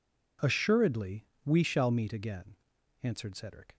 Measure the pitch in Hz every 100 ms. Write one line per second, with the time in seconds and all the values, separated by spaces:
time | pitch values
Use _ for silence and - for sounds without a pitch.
0 | _ _ _ _ 143 - - 226 208 113
1 | 95 104 _ _ 143 165 165 156 123 120
2 | 107 113 110 95 95 101 _ _ _ _
3 | 127 110 107 92 104 - -